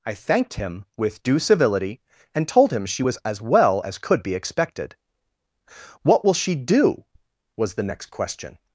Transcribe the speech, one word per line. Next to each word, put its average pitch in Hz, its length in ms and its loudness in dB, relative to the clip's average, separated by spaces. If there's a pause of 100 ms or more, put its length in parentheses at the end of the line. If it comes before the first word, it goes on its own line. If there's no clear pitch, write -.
I 110 120 -8
thanked 220 400 -2
him 95 300 -8 (120)
with 107 240 -4
due 131 160 2
civility, 113 640 2 (320)
and 160 140 -2
told 254 260 4
him 98 140 -4
she - 160 -6
was 127 240 0
as 104 160 -6
well 113 420 2
as 95 140 -10
could 156 240 -2
be 92 140 -6
expected. - 600 -6 (1080)
"What 214 200 4
will 190 120 4
she 180 200 -2
do?" 175 500 0 (500)
was 107 180 -2
the 101 160 -4
next 90 200 -10
question. - 500 -10 (160)